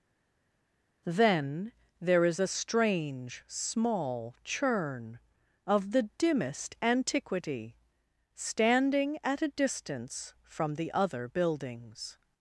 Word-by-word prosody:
Then 175 -1 +3 0.3
there 175 -1 +5
is 170 +1 +2
a 190 -1 +2
strange, 155 - 0
small 130 - -2
churn, 140 - -2 0.5
of 200 0 +2
the 260 -5 +2
dimmest 285 - 0
antiquity, 190 - 0 0.6
standing 275 +6 +3
at 275 +4 -1
a 315 - +2
distance 155 - -4
from 155 -2 -4
the 165 +1 -5
other 130 -11 0
buildings. 130 -8 -4
180 Hz, 90 wpm, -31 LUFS, -, 0.6 s, there